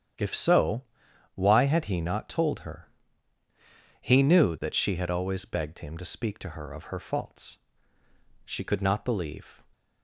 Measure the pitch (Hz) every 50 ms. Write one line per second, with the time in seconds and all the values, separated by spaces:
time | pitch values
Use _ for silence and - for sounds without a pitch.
0 | _ _ _ - 107 95 - - - - 175 139 80 80 - 131 - _ _ _
1 | _ _ _ _ _ _ _ - 92 98 107 117 135 139 151 165 - - 95 85
2 | 82 82 92 110 - - - - 165 156 113 - - 82 73 - - _ _ _
3 | _ _ _ _ _ _ _ _ _ _ _ _ _ _ - _ _ _ _ _
4 | - - 123 135 139 139 175 185 135 90 82 78 78 78 - - - - 95 82
5 | 90 87 87 90 92 95 95 92 - - - 85 78 78 80 - - 73 80 87
6 | 90 - - - 113 107 101 - - 90 78 80 76 71 71 80 - - 95 87
7 | - - - 139 - - _ - - - - _ _ _ _ _ _ _ _ _
8 | _ _ _ _ _ _ - - - - - - 95 - 104 95 98 98 101 107
9 | - - 117 98 85 76 73 80 - - - - _ _ _ _ _ _ _ _